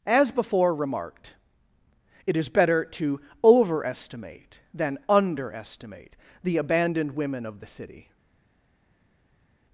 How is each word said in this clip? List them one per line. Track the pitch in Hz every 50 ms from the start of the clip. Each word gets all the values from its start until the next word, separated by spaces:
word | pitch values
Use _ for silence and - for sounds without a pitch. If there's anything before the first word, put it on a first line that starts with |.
| _
As | 196 226 269 285 233
before | - 247 220 - 208 185 180 180 165
remarked, | 147 147 139 127 101 85 80 _ _ - - - _ _ _ _ _ _ _ _ _ _ _ _ _ _ _ _ - -
it | - 156
is | 160 156 120
better | - 202 180 165 170 160 156
to | - - - 165 147 143 139 - - - _ -
overestimate | 226 233 254 226 175 160 151 - 127 127 - - - - 120 104 82 76 - _ _ - - _ _ -
than | - 160 143 139 143 -
underestimate | - 208 202 196 185 160 139 135 107 87 113 107 - - - - 110 95 90 - - _ _ _ - - _ -
the | 180 170
abandoned | 160 143 143 165 165 170 170 165 160 156 147
women | 131 151 147 139 135 123 117
of | 110 104 101
the | -
city. | - - - 110 87 69 73 - _ _ _ _ _ _ _ _ _ _ _ _ _ _ _ _ _ _ _ _ _ _ _ _ _ _ _ _ _ _ _ _ _